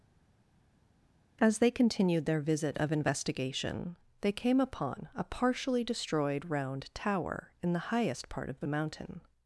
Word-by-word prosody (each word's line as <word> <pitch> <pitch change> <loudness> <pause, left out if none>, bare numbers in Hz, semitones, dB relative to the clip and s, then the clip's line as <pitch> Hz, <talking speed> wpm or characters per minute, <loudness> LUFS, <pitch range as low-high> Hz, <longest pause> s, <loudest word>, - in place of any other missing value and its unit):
As 220 -1 +6
they 240 0 +7
continued 200 - +3
their 155 -1 +2
visit 155 -2 0
of 150 +1 0
investigation, 150 +4 -1 0.2
they 205 - +2
came 250 +5 +3
upon 260 -1 -2
a - - -3
partially 250 -1 0
destroyed 150 -11 -1
round 135 -4 -4
tower 200 -6 -3
in 175 0 +1
the 175 +6 -3
highest 230 -4 0
part - - -7
of 135 - -9
the 165 - -5
mountain. 155 +5 -4
170 Hz, 140 wpm, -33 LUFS, 150-225 Hz, 0.2 s, they